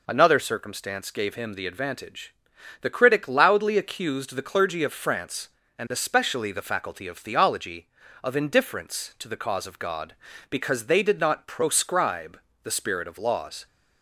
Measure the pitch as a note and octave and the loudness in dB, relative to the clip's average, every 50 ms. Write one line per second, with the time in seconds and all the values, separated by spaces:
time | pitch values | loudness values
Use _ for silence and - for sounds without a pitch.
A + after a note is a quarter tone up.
0 | _ - A#2 B2+ E3 E3+ D3+ B2+ - - A#2 G2 - G#2 G2 - - G2 G2 G2 | _ -4 4 6 6 8 8 4 2 -2 -6 -6 -6 -10 -12 -10 -8 -8 -8 -8
1 | F#2+ - _ A#2 G#2 G2+ - B2 A#2 A2 G2+ F#2 F#2+ F2+ E2 F2 C3+ C#3+ B2+ - | -10 -8 _ -4 -4 -4 -4 -6 -8 -8 -8 -6 -8 -8 -6 -6 -6 -6 -6 -8
2 | - E2+ - - - - _ _ _ _ _ - - - - _ - B2+ - - | -12 -14 -14 -16 -18 -18 _ _ _ _ _ -20 -20 -20 -20 _ -6 -6 4 6
3 | B3 B3 A3 G3+ - - B2+ C#3 D#3 F#3 G#3 G#3 G#3+ G#3+ G#3+ G3+ F#3 - - - | 8 8 8 6 0 0 6 8 8 8 8 6 4 2 2 2 0 0 -6 -4
4 | F#3 D#3 C3+ C3+ C3+ - C3+ C3 C3 - - G3 G3 F#3+ E3+ F3 D3+ B2 - - | -2 -2 -2 -4 -6 -6 -8 -8 -8 0 4 4 4 4 2 -2 -2 -2 -2 -4
5 | - D#3+ B2 F2+ F2 - - - - - _ _ _ _ _ - A#2+ A#2+ B2+ - | -2 -2 -2 -2 -4 -8 -10 -10 -10 -12 _ _ _ _ _ -12 -8 -6 -4 -4
6 | - - - B3+ B3 - - B2+ A2 G2+ F#2 G2 - - G#2+ F#2 - F2+ E2+ - | -4 2 2 2 2 2 -2 -2 -2 -2 -4 -6 -4 -4 -4 -4 -4 -8 -12 -10
7 | G2 F2+ F2 - - G#2+ A2 D3+ F#3 F3 A#2+ F#2 - F#2+ E2+ E2+ _ _ _ _ | -12 -12 -12 -12 -10 -2 2 4 4 4 2 -2 -8 -10 -12 -14 _ _ _ _
8 | - - - - - C3 B2 D3 D3 D3 - A#3 A3+ - - F#2+ E2 - - - | -20 -20 -20 -8 -8 -4 -2 -2 -4 4 4 4 2 4 -8 -10 -8 -8 -8 -8
9 | - - _ _ - A2+ A2 - - A#2 G2+ F#2 - F#2+ F2 _ - F2 E2 D#2 | -8 -10 _ _ -10 -10 -10 -6 -4 -2 -2 -2 -4 -8 -12 _ -8 -6 -6 -6
10 | D#2 D#2+ - _ - - - - - _ - C3 - - C3+ A#2+ G#2+ A2+ D#3+ G3 | -8 -12 -14 _ -20 -20 -20 -20 -10 _ -6 -4 -2 -2 -4 -4 0 2 2 2
11 | G#3 G#3 G#3 D#3+ E3+ D#3 D3+ - _ - - - E3 D3+ - - - - F3+ F3+ | 4 2 2 2 2 0 0 -2 _ -16 -4 -2 0 2 2 0 0 2 0 0
12 | E3 A#2 F2+ E2+ D#2+ D#2+ - - _ _ _ _ _ A2+ - - - A2+ F#2+ F2+ | 2 0 -2 -4 -10 -14 -18 -20 _ _ _ _ _ -6 -6 -4 -2 -2 -4 -2
13 | E2 E2+ E2+ - G2+ A#2+ A2 F2 D2+ D2 - - - _ _ _ _ _ _ _ | -4 -8 -10 -4 -2 0 0 -2 -4 -8 -14 -14 -16 _ _ _ _ _ _ _